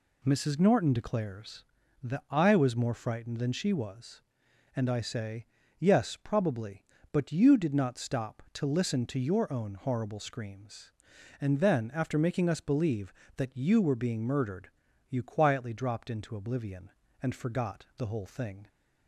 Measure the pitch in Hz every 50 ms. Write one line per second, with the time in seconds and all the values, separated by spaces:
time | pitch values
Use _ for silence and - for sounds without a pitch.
0 | _ _ _ _ _ 135 143 - - 151 143 143 180 208 240 240 175 147 127 117
1 | - - - 113 107 104 95 101 107 - - - _ _ _ _ _ _ _ _
2 | - 120 123 135 _ _ 139 147 170 202 214 185 139 131 113 120 120 117 117 -
3 | - 123 117 117 113 120 117 113 120 123 123 - - 208 202 156 110 101 95 120
4 | - - - - _ _ _ _ _ _ _ _ _ _ _ 135 127 127 123 120
5 | 107 - - 120 110 107 110 117 - _ _ _ _ _ _ _ 156 190 190 135
6 | 104 - - - _ - 208 214 185 165 127 117 113 101 98 - _ _ _ _
7 | - _ - 147 131 - 147 170 226 277 285 226 175 151 139 143 135 123 120 -
8 | - - - 123 110 107 - - - - _ - 151 139 139 175 185 - - 127
9 | 120 - - 135 123 139 185 226 220 - 143 120 110 104 98 98 - 135 127 113
10 | 113 104 110 104 - - - - 110 101 98 98 104 107 - - - - _ _
11 | _ _ - - - - - - 143 139 143 139 180 208 175 120 110 117 135 160
12 | 160 - - 151 156 175 - - 180 170 165 - _ - 143 147 170 165 120 104
13 | 98 - _ _ - - _ - 135 127 _ 123 131 165 220 233 196 147 131 113
14 | 123 120 113 110 110 120 139 143 131 101 95 87 - - _ _ _ _ _ _
15 | _ _ 135 127 117 - - - 156 147 139 131 127 120 113 104 127 127 117 113
16 | - - 117 110 101 - 117 104 95 113 127 123 113 101 92 90 90 92 _ _
17 | _ _ _ _ - 127 123 - - 123 113 131 120 101 95 - - _ _ -
18 | 135 104 113 110 95 - - - 127 104 95 98 104 _ _ _ _ _ _ _
19 | _